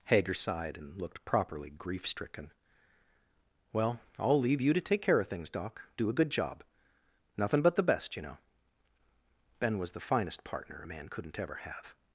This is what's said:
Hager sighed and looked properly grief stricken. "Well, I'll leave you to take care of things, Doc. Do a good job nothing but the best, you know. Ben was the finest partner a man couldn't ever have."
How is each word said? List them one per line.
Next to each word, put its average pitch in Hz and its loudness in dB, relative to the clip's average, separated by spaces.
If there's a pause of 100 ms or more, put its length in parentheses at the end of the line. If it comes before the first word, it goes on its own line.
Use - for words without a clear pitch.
Hager 92 6
sighed 82 -4
and 76 -12
looked - -8
properly 78 0
grief 90 -8
stricken. - -8 (1200)
"Well, 113 0 (180)
I'll 139 4
leave 131 2
you 135 4
to 175 2
take 202 0
care 156 6
of 95 -4
things, 85 -6
Doc. 98 -6 (140)
Do 110 2
a 117 -2
good 156 4
job - -2 (760)
nothing 104 4
but 170 6
the 190 4
best, 139 0
you 92 -8
know. 67 -12 (1200)
Ben 113 2
was 90 -4
the - -12
finest 107 -2
partner 73 -10
a 80 -14
man 80 -10
couldn't 80 -8
ever 76 -6
have." - -14 (180)